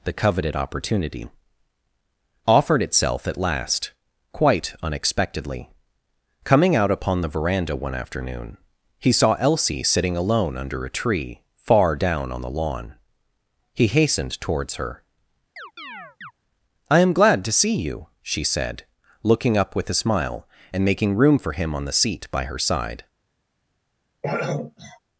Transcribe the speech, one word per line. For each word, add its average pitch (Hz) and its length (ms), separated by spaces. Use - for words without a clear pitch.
The 85 100
coveted 87 420
opportunity 69 720
offered 127 340
itself 73 460
at 87 100
last, 80 540
quite 123 500
unexpectedly. 71 880
Coming 165 320
out 104 140
upon 92 320
the 85 80
veranda 80 480
one 67 180
afternoon, 62 640
he - 140
saw 113 220
Elsie 127 500
sitting 90 320
alone 90 420
under 67 280
a 65 60
tree 73 500
far 92 440
down 73 340
on 62 100
the 62 80
lawn. 65 440
He 123 120
hastened 101 520
towards 71 360
her. 60 280
"I 156 100
am 180 140
glad 175 300
to 117 80
see 214 240
you," 73 320
she - 220
said, 60 400
looking 110 360
up - 180
with 92 140
a 92 40
smile 76 540
and 95 140
making 98 300
room 139 220
for - 140
him 78 240
on 71 80
the 69 160
seat - 320
by 65 140
her 65 120
side. 58 480